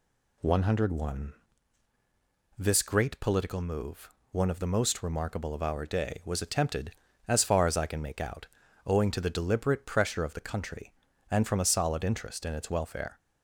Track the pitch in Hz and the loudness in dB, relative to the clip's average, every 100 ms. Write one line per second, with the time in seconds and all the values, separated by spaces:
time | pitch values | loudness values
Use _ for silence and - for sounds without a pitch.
0 | _ _ _ _ 80 87 95 110 107 78 | _ _ _ _ 2 2 4 2 2 0
1 | 73 67 71 - _ _ _ _ _ _ | -4 -4 -8 -12 _ _ _ _ _ _
2 | _ _ _ _ _ - 98 98 - 101 | _ _ _ _ _ -2 2 2 2 2
3 | 131 - - 95 90 92 87 78 - - | 0 -2 0 2 0 -4 -4 -4 -6 -12
4 | - _ _ 92 92 87 90 101 120 - | -20 _ _ 0 0 0 0 2 2 0
5 | 87 80 80 82 78 76 78 76 76 92 | -2 -2 -2 -4 -6 -2 -2 -4 -2 -2
6 | 67 - - 87 - - 147 76 71 - | -2 -6 -6 -6 -2 0 0 -2 -8 -14
7 | _ _ - 117 - 98 85 85 78 78 | _ _ 0 2 6 6 6 4 -2 -4
8 | 73 - 71 - - _ _ _ - 98 | -6 -6 -8 -8 -16 _ _ _ 2 4
9 | 104 95 87 85 85 113 139 139 - - | 4 2 -2 -2 0 0 2 -2 0 0
10 | 101 - 78 - - 107 - - - _ | 2 0 -4 -6 -6 -6 -6 -12 -14 _
11 | _ _ _ 104 110 101 90 - 82 80 | _ _ _ 0 2 2 2 2 2 2
12 | 92 110 - - 82 76 - 85 80 - | 0 -2 -6 -8 -6 -6 -2 -2 -2 -6
13 | - - _ _ | -8 -10 _ _